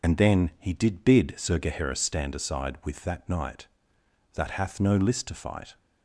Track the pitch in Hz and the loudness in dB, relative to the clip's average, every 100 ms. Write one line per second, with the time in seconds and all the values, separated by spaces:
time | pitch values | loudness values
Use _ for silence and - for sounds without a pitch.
0 | 85 82 104 95 87 _ 98 85 113 92 | 2 4 6 4 2 _ -6 0 0 2
1 | - 131 73 - - 82 82 - 71 65 | 6 6 6 -6 -2 -2 -2 -4 -6 -4
2 | - 78 69 69 - 69 67 65 76 - | -4 -4 -4 -6 -6 -4 -6 -8 -10 -8
3 | 90 85 - 87 65 - - _ _ _ | -8 -8 -4 -4 -4 -10 -20 _ _ _
4 | _ _ _ - 78 - 95 - 98 101 | _ _ _ -8 -6 -4 -6 0 2 4
5 | 98 123 - - - - - - _ _ | 2 0 -6 -10 -10 -12 -14 -20 _ _